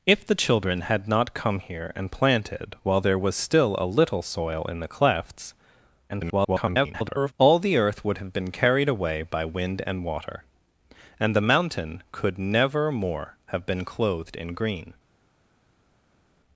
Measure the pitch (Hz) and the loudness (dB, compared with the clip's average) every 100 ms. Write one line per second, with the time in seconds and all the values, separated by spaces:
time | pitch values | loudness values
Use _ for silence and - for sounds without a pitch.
0 | - 208 - 202 - 113 92 90 85 110 | 2 0 0 -2 2 2 2 -2 0 -2
1 | 98 113 120 - 117 98 - 82 85 - | 2 0 0 -2 -2 -2 -6 -10 -8 -8
2 | 95 - 135 120 104 - - - 95 95 | -8 0 2 2 -2 -10 -12 -6 0 2
3 | 98 95 98 - - 160 123 98 92 113 | 4 2 0 -2 2 4 4 0 0 2
4 | 160 92 - - 82 80 - 82 82 - | 2 0 -4 -4 -4 -4 -6 -6 -8 2
5 | 143 85 - - - _ _ _ _ _ | 2 2 -4 -14 -16 _ _ _ _ _
6 | _ 101 85 101 101 92 104 92 143 - | _ -6 -2 2 2 2 2 2 0 -2
7 | 101 139 139 - 135 170 196 147 104 - | -4 -2 -2 6 6 6 4 2 2 0
8 | 104 101 95 95 92 - 123 135 143 110 | -4 -4 -4 -4 -4 2 2 4 0 0
9 | 85 80 80 80 80 87 90 95 - 95 | -2 -2 -4 -4 -2 -2 -2 -4 -4 -4
10 | 87 76 - - _ _ _ _ _ - | -4 -6 -8 -14 _ _ _ _ _ -20
11 | - _ 110 104 107 147 175 - 80 90 | -20 _ 2 2 4 2 2 -4 -6 -10
12 | - - 101 90 98 110 131 147 151 127 | -14 -2 -2 -2 0 2 2 0 -2 -2
13 | 92 78 78 _ - 92 92 92 92 - | -2 -4 -8 _ -8 -6 -4 -4 -6 -2
14 | 110 85 82 - 85 87 110 92 - - | -2 -2 -6 -10 -10 -4 -4 -4 -12 -20
15 | _ _ _ _ _ _ _ _ _ _ | _ _ _ _ _ _ _ _ _ _
16 | _ _ _ _ _ | _ _ _ _ _